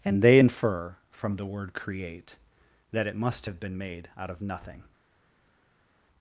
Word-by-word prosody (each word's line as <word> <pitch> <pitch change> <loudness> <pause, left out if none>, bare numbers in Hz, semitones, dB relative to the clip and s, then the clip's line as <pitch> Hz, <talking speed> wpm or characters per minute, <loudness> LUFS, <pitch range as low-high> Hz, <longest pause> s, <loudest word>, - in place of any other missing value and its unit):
And 100 0 +1
they 125 +3 +11
infer, 110 -9 +4 0.2
from 105 -3 -6
the 100 - -8
word 100 -1 -9
create, 90 -4 -10 0.6
that 110 -1 -1
it 105 - -6
must 120 +1 -2
have 105 -6 -9
been 95 0 -9
made 90 -2 -11
out 95 0 -9
of 95 +2 -13
nothing. 95 -3 -10
100 Hz, 155 wpm, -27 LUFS, 90-110 Hz, 0.6 s, they